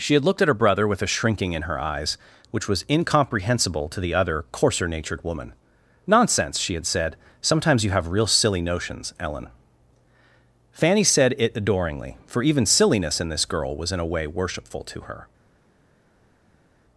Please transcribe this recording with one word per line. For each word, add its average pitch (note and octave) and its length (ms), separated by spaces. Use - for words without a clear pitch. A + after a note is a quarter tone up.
She D3 140
had C#3 100
looked F#3+ 160
at F#3+ 60
her C#3 80
brother G#2 320
with G2+ 160
a G2 40
shrinking G2 460
in D#2+ 100
her D#2+ 160
eyes D2 380
which - 180
was G2 220
incomprehensible A#2+ 1000
to - 100
the F2 160
other E2+ 360
coarser - 360
natured D#2+ 360
woman. D2 300
"Nonsense," F3+ 500
she - 160
had E2 140
said. E2 280
"Sometimes D3 460
you G2+ 60
have F2+ 160
real G2 180
silly G2 380
notions, - 560
Ellen." D2+ 300
Fanny F#3+ 320
said B2+ 340
it A#2 180
adoringly, F2 680
for - 160
even D3 240
silliness A2 560
in E2+ 80
this D#2 160
girl D2 320
was E2+ 140
in F#2 80
a E2+ 60
way E2 200
worshipful - 600
to - 160
her. - 260